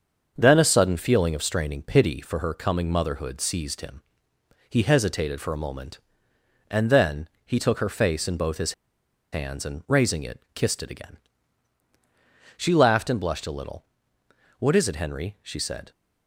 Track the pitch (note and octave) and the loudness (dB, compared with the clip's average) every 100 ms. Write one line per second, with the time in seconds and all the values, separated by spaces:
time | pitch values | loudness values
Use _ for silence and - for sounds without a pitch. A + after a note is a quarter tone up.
0 | _ _ _ - B2 D#3 D3+ - F#2+ E2+ | _ _ _ 4 6 8 6 4 4 0
1 | - A#2+ E2+ D#2 - F2+ D2+ C#2+ - C#3 | 2 2 2 -2 -2 -2 -4 -6 2 2
2 | G2+ B1+ - E2+ E2 - - F2+ E2+ E2+ | 2 -4 -6 -4 -4 -4 -2 -2 0 -2
3 | D#2+ C#2 C2 C2+ - F2+ C#2+ - - C2+ | -2 -6 -8 -6 -6 -6 -6 -10 -12 -16
4 | _ _ _ _ _ _ _ A#2+ G#2+ D3 | _ _ _ _ _ _ _ -2 4 2
5 | G2+ - D2+ C#2+ - D2+ D2+ C2+ C#2 - | 2 -2 -4 -4 -6 -6 -6 -8 -14 -18
6 | _ _ _ _ _ _ _ G#2+ A2+ C3+ | _ _ _ _ _ _ _ -2 4 4
7 | E2+ D2 D#2+ _ _ B2 - - G#2 - | 4 -2 -10 _ _ 0 0 0 -2 0
8 | G2+ D#2 - F2 E2 E2 E2 - _ _ | 0 0 -4 -2 -2 -2 -6 -6 _ _
9 | _ _ _ E2 C#2 C#2+ D2+ D#2 - C#3 | _ _ _ -8 -6 -8 -8 -10 0 2
10 | B2 E2 B1+ - _ - A2+ - C#2+ - | 2 -2 -6 -12 _ -4 -2 -2 -8 -12
11 | - - _ _ _ _ _ _ _ _ | -16 -20 _ _ _ _ _ _ _ _
12 | _ _ _ _ - - - E3+ B2 A2 | _ _ _ _ -20 -6 2 6 6 6
13 | - A#2+ F2 D#2 - C#2+ C2+ - _ _ | 0 -2 -2 -4 -6 -10 -10 -14 _ _
14 | _ _ _ _ _ _ B2+ F#3+ G2 D#2 | _ _ _ _ _ _ 2 2 0 -4
15 | D#2 C#2 F2+ - - - - A#1+ - _ | -6 -4 -8 -10 -12 -8 -6 -8 -12 _
16 | _ _ | _ _